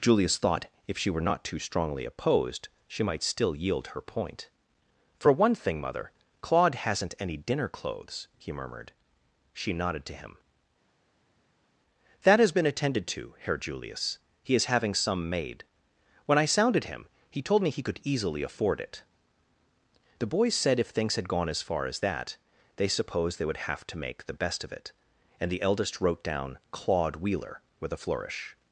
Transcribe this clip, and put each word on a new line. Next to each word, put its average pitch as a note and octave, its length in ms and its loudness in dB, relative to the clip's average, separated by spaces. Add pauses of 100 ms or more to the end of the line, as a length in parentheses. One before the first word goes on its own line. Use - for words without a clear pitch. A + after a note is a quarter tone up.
Julius G2+ 360 4
thought E2+ 280 0 (220)
if G2 100 -4
she - 140 0
were D#2+ 100 -2
not - 220 0
too - 160 -6
strongly D2+ 460 -2
opposed C#2 640 0 (200)
she - 160 -4
might E2+ 200 -2
still F#2 320 0
yield D#2+ 320 -2
her - 140 -10
point. - 480 -8 (720)
"For D3 120 8
one G3 220 6
thing, E2+ 260 0
Mother, B1+ 320 -6 (300)
Claude E3+ 320 4
hasn't G#2 460 -2
any F2 180 -4
dinner A#2+ 320 -2
clothes," - 580 -8 (100)
he - 140 -10
murmured. B1 420 -10 (600)
She - 200 -4
nodded E2+ 340 -2
to - 80 -10
him. - 240 -18 (1800)
"That G#3 180 10
has G3+ 100 6
been E3 140 4
attended C#3 420 2
to, - 320 -10
Herr D#2+ 180 -2
Julius. B1+ 600 -8 (240)
He C3 100 0
is A2+ 120 4
having A2+ 280 2
some F#2 360 -2
made. D2+ 340 -4 (600)
When D3 120 6
I D3+ 80 4
sounded G#3 400 2
him, - 220 -10 (220)
he C#3+ 120 -6
told G3 220 2
me E3+ 60 2
he C#3 140 -4
could - 200 -6
easily G2 400 -2
afford F2+ 380 0
it." - 220 -12 (1160)
The A#2 80 -2
boys G#3 280 2
said B2+ 240 2
if A#2 100 0
things A2 260 0
had F2+ 140 -4
gone F2 180 2
as D#2 140 -2
far D2 240 -2
as C2 160 -6
that, D#2 380 -4 (400)
they G2+ 100 2
supposed F2 500 0
they D#2+ 80 -2
would D#2 200 -4
have - 220 -4
to - 100 -10
make C2 280 -8
the - 160 -8
best F2 220 -4
of - 100 -12
it, - 180 -14 (480)
and F2 120 0
the F2+ 100 -2
eldest G2 400 0
wrote F2 220 2
down C#2 340 -4 (140)
"Claude E2 460 0
Wheeler" F#2 440 -4 (180)
with D#2+ 140 -6
a D2+ 40 -6
flourish. - 600 -6 (160)